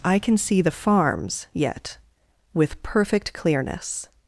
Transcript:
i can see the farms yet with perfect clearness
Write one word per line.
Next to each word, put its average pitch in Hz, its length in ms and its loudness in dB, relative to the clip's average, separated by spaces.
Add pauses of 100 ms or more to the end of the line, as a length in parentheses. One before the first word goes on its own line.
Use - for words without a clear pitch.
i 185 160 2
can 220 200 2
see 190 240 2
the 165 80 4
farms 151 800 0
yet - 460 -4 (560)
with 156 280 0
perfect 208 500 0
clearness - 760 -4 (180)